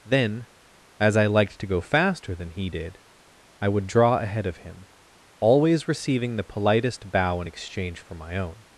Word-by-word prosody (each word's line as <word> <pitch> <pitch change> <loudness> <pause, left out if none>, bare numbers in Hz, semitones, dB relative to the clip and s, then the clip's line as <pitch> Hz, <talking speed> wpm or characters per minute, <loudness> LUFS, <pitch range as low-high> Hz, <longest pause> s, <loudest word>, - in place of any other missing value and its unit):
Then, 120 -1 0 0.5
as 105 0 +4
I 105 -1 +5
liked 105 -1 +2
to 105 - -8
go 90 -3 -1
faster 155 - +1
than 85 0 -11
he 95 +1 -7
did, 85 +1 -9 0.6
I 100 - 0
would 100 -1 0
draw 120 +5 +5
ahead 110 -2 -4
of 90 -3 -5
him, - - -19 0.5
always 160 +3 +5
receiving 125 -6 -1
the 100 - -3
politest 105 +1 0
bow 90 -2 +1
in 85 - -8
exchange 85 0 -8
for - - -17
my 85 +3 -10
own. 95 +3 -8
105 Hz, 180 wpm, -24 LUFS, 95-120 Hz, 0.6 s, I